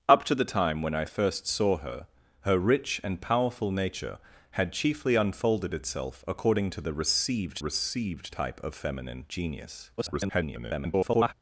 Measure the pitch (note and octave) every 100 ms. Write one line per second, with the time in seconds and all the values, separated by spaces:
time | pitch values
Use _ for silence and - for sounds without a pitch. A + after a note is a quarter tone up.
0 | - C#3+ - C3+ A#2+ G#2 E2+ D#2 D#2 D#2
1 | D#2 - G2+ - - - G#2 F2 C#2 B1
2 | G2 _ _ _ G2 F#2 F#2+ C#3 - -
3 | G2+ F2+ - A#2+ B2 - G#2 F#2+ F#2+ -
4 | A#1+ G1+ - - _ - F2+ - D3+ D3
5 | C3 A2+ G#2 - A#2 A2 F2+ D#2+ - -
6 | C2 - - F2 A2+ G#2+ G2 - D#2+ D2+
7 | D#2 - - A#2+ F2+ - D2+ - - B2+
8 | G#2 D#2 - - C2 - D#2 - D2+ C2+
9 | B1+ B1 C#2 - E2+ C#2 - - - -
10 | - - G2 F#2 D#2 A1+ A#1 D2 D2 F#2+
11 | F#2 A2+ - -